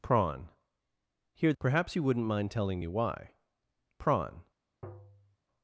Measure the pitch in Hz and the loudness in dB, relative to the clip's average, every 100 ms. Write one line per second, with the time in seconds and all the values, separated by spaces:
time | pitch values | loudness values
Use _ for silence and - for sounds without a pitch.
0 | - 120 87 67 87 _ _ _ _ _ | 4 4 4 -2 -12 _ _ _ _ _
1 | _ _ _ _ 165 143 127 147 180 185 | _ _ _ _ 0 2 2 2 0 0
2 | 135 120 110 104 101 117 98 92 85 98 | 2 2 2 0 0 -2 -2 -2 -2 -2
3 | 113 - - _ _ _ _ _ _ _ | -2 -4 -12 _ _ _ _ _ _ _
4 | - 120 58 80 - _ _ _ - - | 0 0 0 -10 -20 _ _ _ -16 -16
5 | - - _ _ _ _ | -20 -20 _ _ _ _